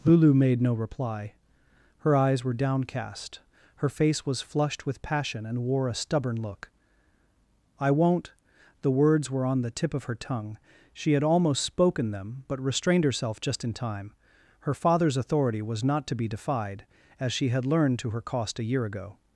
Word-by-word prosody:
Lulu 160 -2 +8
made 130 -2 +5
no 125 -1 +3
reply; 110 -2 -5 0.7
her 150 -2 +4
eyes 135 -1 +3
were 130 -2 -2
downcast, 135 0 -3 0.4
her 145 - -1
face 155 +2 +1
was 135 -5 -1
flushed 150 -2 -2
with 135 -7 -6
passion, 140 -8 -3
and 120 +2 -4
wore 130 +1 0
a 120 - -3
stubborn 125 -3 -2
look. 105 -3 -10 1.1
"I 140 0 +3
won't;" 170 +4 +3 0.5
the 140 - +1
words 145 +1 +4
were 130 -1 -1
on 130 0 +1
the 120 - -3
tip 155 +7 -3
of 140 -4 -4
her 120 - -5
tongue; 110 -3 -7 0.3
she 155 - -1
had 145 0 +4
almost 160 -3 +4
spoken 180 -10 +2
them, 105 +6 -10
but 140 -2 -5
restrained 150 +7 +2
herself 110 -6 -1
just 135 +3 -3
in 115 -3 -3
time; 105 -2 -7 0.5
her 145 - -1
father's 170 -1 +3
authority 125 -3 0
was 110 +1 -5
not 145 +1 +1
to - - -3
be 115 -1 -2
defied, 105 -1 -5 0.4
as 130 -2 -2
she 135 +3 0
had 130 +1 -1
learned 145 -5 +3
to 120 - -4
her 115 +2 -5
cost 115 -2 -4
a 120 - -4
year 125 +2 -1
ago. 100 -1 -10
130 Hz, 185 wpm, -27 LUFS, 115-145 Hz, 1.1 s, Lulu